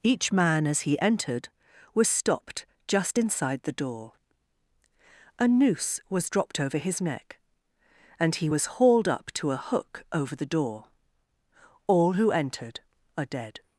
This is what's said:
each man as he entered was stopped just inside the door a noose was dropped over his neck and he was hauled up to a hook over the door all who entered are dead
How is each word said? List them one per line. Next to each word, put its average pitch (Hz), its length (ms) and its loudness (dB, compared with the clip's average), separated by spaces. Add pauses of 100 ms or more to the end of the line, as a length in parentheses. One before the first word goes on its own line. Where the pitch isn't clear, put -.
each - 280 2
man 165 340 2
as 147 160 0
he 143 180 0
entered 190 500 0 (440)
was 220 160 4
stopped - 560 -2 (220)
just 196 320 0
inside 147 460 -2
the 139 120 -6
door 113 380 -8 (1200)
a 240 100 2
noose 247 520 2 (100)
was 185 200 -4
dropped - 320 -2
over 143 180 -2
his 180 240 -4
neck - 380 -6 (800)
and 160 160 2
he 156 140 -2
was 151 180 0 (120)
hauled 240 300 6
up - 280 -4
to 147 160 -2
a 131 120 -6
hook - 480 -6
over 143 240 -4
the 143 100 -6
door 131 420 -4 (1000)
all 180 260 4
who 208 180 2
entered 131 500 -4 (360)
are 147 80 -4
dead 117 360 -10 (180)